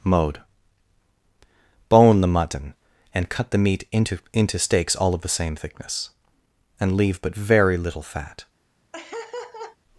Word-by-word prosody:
Mode. 85 -7 0 1.5
Bone 115 -3 +8
the 90 - +2
mutton, 80 -5 -3 0.4
and 90 0 -3
cut 125 0 -6
the 100 - +1
meat 100 -1 0
into 110 -3 -1 0.2
into 110 -3 0
steaks - - +1
all 95 -1 0
of 90 - -5
the 95 - -10
same 80 -3 -2
thickness, 75 - -8 0.7
and 95 -1 -1
leave 100 -2 0
but - - -6
very 105 -3 +3
little 85 -2 -7
fat. - - -13
95 Hz, 130 wpm, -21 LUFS, 85-105 Hz, 1.5 s, Bone